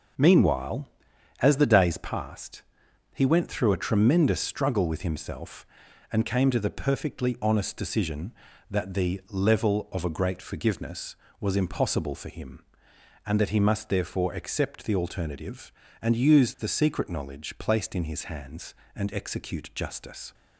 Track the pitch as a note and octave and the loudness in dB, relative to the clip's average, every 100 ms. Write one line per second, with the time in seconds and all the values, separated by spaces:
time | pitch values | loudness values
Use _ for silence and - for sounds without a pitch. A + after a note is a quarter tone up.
0 | _ - D3 F#3 F2+ C2 C2+ A2+ C#3+ _ | _ 4 6 8 6 2 -4 -6 -8 _
1 | _ _ _ _ B2+ C#3 C#3 G#2 F2+ - | _ _ _ _ 2 4 6 6 6 0
2 | - E2 C#2+ E2 - - _ _ _ _ | -6 -8 -8 -14 -16 -18 _ _ _ _
3 | _ - C3+ E3+ C#3 - A#2 F#2 - G#2 | _ 0 2 2 0 2 2 2 2 4
4 | A2 E3+ C#3 F2+ - - C#3 G#2+ F2 D#2+ | 6 6 4 2 -4 -2 0 2 0 0
5 | E2+ D#2 - C2+ E2 - - - - - | -2 -4 -6 -10 -12 -16 -20 -20 -20 -20
6 | _ A2 A2+ B2 C3+ A#2+ G2+ - - C#3 | _ -2 0 2 2 2 -2 -2 -2 -2
7 | D3 - B2+ A#2+ G#2+ A2 - - F#2 A2+ | -4 -2 -2 0 0 0 0 -6 -4 -2
8 | E2 D2+ F#2+ - - - _ G2+ F#2 F#2+ | -2 -4 -8 -12 -20 -20 _ -4 -2 -2
9 | F2+ F#2+ - G2 G2 A2 A2 G#2 - F#2 | 0 -2 -6 0 2 4 2 0 -2 -4
10 | F2 D#2+ F#2 F#2 - E2 A2 F#2+ C#2+ E2+ | -4 0 -2 -2 -8 -2 0 -2 -8 -10
11 | - - _ _ G2+ F#2+ F#2 - C3 - | -14 -16 _ _ -2 0 0 0 0 0
12 | D2+ C#2 - E2 C#2 D2 _ _ _ _ | -4 -8 -10 -10 -12 -14 _ _ _ _
13 | - _ - G#2 G#2 G#2+ G2+ G#2+ - F#2+ | -20 _ -2 0 2 4 2 2 0 -2
14 | F2 F#2 F2+ F2+ - - C#3 - - G2 | -2 -2 -2 -4 -6 -4 -4 -4 -2 -2
15 | F2 - D#2 C#2+ D#2+ B2+ - _ - - | -2 -4 -6 -6 -10 -12 -18 _ -20 -6
16 | A2+ A#2 C#3 D3+ B2 - G#2+ - D3+ - | -2 2 6 6 6 0 -6 0 0 0
17 | - E2+ C#2 C#2 - - - A2 - F#2 | -4 -4 -6 -10 -12 -6 0 0 0 -4
18 | D#2 D2+ - D#2 C2+ D#2+ - - _ - | -4 -6 -8 -10 -10 -14 -14 -20 _ -6
19 | G2 G#2 - - - E2 - - D#2+ - | -4 -4 -6 -8 -6 -8 -8 -8 -8 -8
20 | C2 - - _ _ | -16 -16 -18 _ _